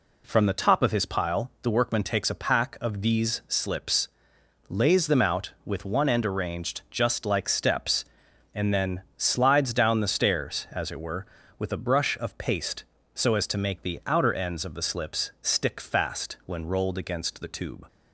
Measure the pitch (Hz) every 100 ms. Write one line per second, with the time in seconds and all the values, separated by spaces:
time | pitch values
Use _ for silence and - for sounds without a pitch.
0 | _ _ - 113 104 95 - 190 117 107
1 | - - 85 90 127 _ 127 110 120 110
2 | 104 110 - - - 123 123 - 117 101
3 | 107 113 113 - _ - 104 82 - -
4 | - _ _ _ _ _ _ 98 131 185
5 | 156 139 95 90 - _ - 98 95 117
6 | 147 120 110 95 87 87 85 - _ -
7 | 120 - 104 101 - - 131 73 - -
8 | - _ _ _ _ 104 104 101 95 92
9 | - - - - 131 143 131 113 113 113
10 | 104 - 107 85 69 - - 85 82 76
11 | 80 87 98 - - _ 110 92 110 139
12 | 135 - 117 - - 90 - - - _
13 | _ - 127 107 98 101 101 95 90 85
14 | - 160 131 85 90 85 82 78 - 90
15 | 78 - - _ - - 120 - - 98
16 | 76 - - - - 87 80 95 95 92
17 | 87 85 - - 80 - 82 53 - _
18 | _